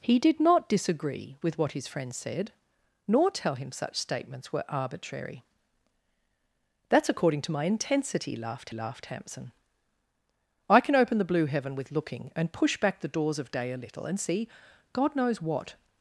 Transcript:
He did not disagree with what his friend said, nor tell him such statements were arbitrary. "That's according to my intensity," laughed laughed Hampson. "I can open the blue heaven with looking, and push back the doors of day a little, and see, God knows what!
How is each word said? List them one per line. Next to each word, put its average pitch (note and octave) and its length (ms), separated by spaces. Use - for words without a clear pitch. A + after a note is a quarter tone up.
He A#3+ 160
did D#4 220
not E4 280
disagree C#3+ 760
with D#3+ 160
what D3+ 140
his C3+ 140
friend B2+ 260
said, C#3 380
nor C#4+ 220
tell - 240
him C3 180
such - 240
statements B2+ 560
were - 160
arbitrary. C3+ 760
"That's D4+ 180
according D#3 360
to - 80
my D3 140
intensity," G#3+ 680
laughed A2+ 360
laughed A2+ 360
Hampson. B2+ 440
"I G#3 100
can C#4 160
open B3 220
the G3+ 80
blue E3 220
heaven C#3 280
with C3+ 160
looking, C#3+ 460
and E3 160
push - 260
back G3 220
the D#3+ 80
doors D3+ 300
of C3 120
day B2 220
a B2+ 60
little, - 260
and F3 160
see, G#3+ 260
God C#4 220
knows B3 260
what! D#3+ 320